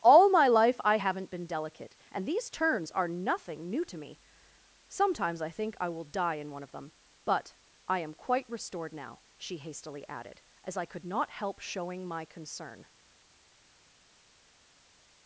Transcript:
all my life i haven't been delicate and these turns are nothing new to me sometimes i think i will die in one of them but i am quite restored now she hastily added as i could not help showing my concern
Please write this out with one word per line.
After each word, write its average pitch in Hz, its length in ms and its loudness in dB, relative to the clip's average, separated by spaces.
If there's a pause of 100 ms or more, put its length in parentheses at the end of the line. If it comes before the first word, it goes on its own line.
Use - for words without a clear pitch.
all 320 260 12
my 330 180 8
life 240 360 6
i 214 140 4
haven't 190 340 -2
been 175 160 -6
delicate 156 500 -8 (160)
and 190 140 -4
these 349 240 -4
turns 269 420 -2
are 180 160 -2
nothing 175 640 -4
new 269 160 -2
to - 120 -14
me 147 220 -14 (680)
sometimes 202 540 -2
i 160 80 -4
think 214 300 -6
i 175 100 -2
will 165 160 -6
die 170 300 -2
in 147 160 -8
one 143 120 -10
of 135 80 -16
them 143 220 -14 (320)
but - 300 0 (320)
i 185 120 0
am 156 140 -6
quite - 360 -2
restored 170 440 -8
now 127 280 -14 (160)
she - 200 -10
hastily 147 500 -12
added - 340 -12 (220)
as 190 140 -8
i 175 80 -4
could 170 200 -12
not 196 260 -4
help 202 280 -6
showing 180 480 -8
my 165 180 -6
concern 151 600 -14 (2500)